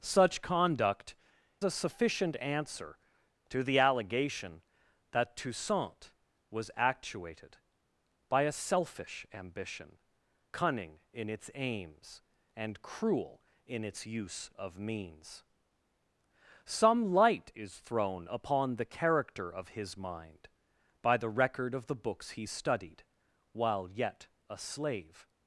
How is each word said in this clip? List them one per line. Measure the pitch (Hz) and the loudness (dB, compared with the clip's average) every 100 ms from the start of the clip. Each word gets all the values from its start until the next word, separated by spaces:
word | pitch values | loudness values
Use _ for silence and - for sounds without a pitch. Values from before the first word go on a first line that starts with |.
Such | - 196 185 - | 4 6 6 6
conduct | - 175 175 139 104 101 - - _ _ _ _ | -2 2 4 4 2 2 -10 -20 _ _ _ _
a | 196 | -2
sufficient | - 160 - 233 - 180 143 | 0 -4 0 0 2 -2 -2
answer | 139 147 147 - 78 - _ _ _ _ _ | -2 -2 -4 -8 -12 -14 _ _ _ _ _
to | 127 | -2
the | 131 135 | 4 8
allegation | 135 127 98 117 143 - 92 80 _ _ _ _ _ | 8 6 0 0 0 -4 -10 -14 _ _ _ _ _
that | 120 120 - | 0 0 -4
Toussaint | 131 113 - 202 104 - - _ _ _ _ | -8 -6 0 0 0 -8 -20 _ _ _ _
was | 110 110 - | -6 -6 2
actuated | 123 131 - 107 85 80 73 - _ _ _ _ _ _ _ | 2 2 -8 -10 -10 -14 -20 -20 _ _ _ _ _ _ _
by | 131 | 2
a | 147 | 2
selfish | - - 180 165 - 90 - - | -2 0 0 0 -8 -12 -14 -14
ambition, | 104 92 85 92 - 73 - _ _ _ _ _ | -14 -10 -8 -8 -10 -14 -20 _ _ _ _ _
cunning | - 175 127 82 78 _ | 0 0 0 -6 -14 _
in | 120 107 | -6 -4
its | 107 - 139 | -6 -8 -6
aims, | 131 110 85 76 - - _ _ _ | -4 -4 -8 -16 -20 -20 _ _ _
and | - 110 101 | -8 -6 -8
cruel | - - 226 156 76 - _ _ - | -12 -2 2 2 -2 -12 _ _ -8
in | 120 | -6
its | 107 - 110 | -6 -8 -6
use | 113 92 - - | -6 -6 -10 -14
of | - 98 87 | -10 -10 -8
means. | 107 110 92 78 - - _ _ _ _ _ _ _ _ _ _ - - | -6 -6 -8 -14 -20 -20 _ _ _ _ _ _ _ _ _ _ -20 -20
Some | - - 220 233 214 | -10 4 6 6 4
light | 180 226 175 - - | 6 6 4 -6 -12
is | 101 - | -12 -12
thrown | - 117 101 92 85 | -2 0 0 -2 -6
upon | 110 - 139 131 120 | -8 0 0 2 -2
the | 117 | -6
character | - 165 156 123 - 90 | 0 2 2 0 -8 -8
of | 90 90 | -8 -10
his | 113 98 98 | -8 -8 -8
mind | 92 85 82 78 - _ _ _ _ _ | -8 -8 -12 -20 -20 _ _ _ _ _
by | 117 120 | 2 4
the | 113 | 2
record | 107 131 - 127 | 2 2 2 -4
of | 131 117 | -4 -6
the | 131 | -4
books | 113 95 - | -4 -6 -10
he | - 107 | -10 -8
studied | - - 117 87 - _ _ _ _ _ | -4 0 0 -2 -18 _ _ _ _ _
while | 110 113 101 92 | -2 0 0 -4
yet | 98 110 - - _ _ | -4 -4 -4 -20 _ _
a | 101 | -12
slave. | - 143 151 110 80 - - _ | -10 -6 -4 -4 -8 -20 -20 _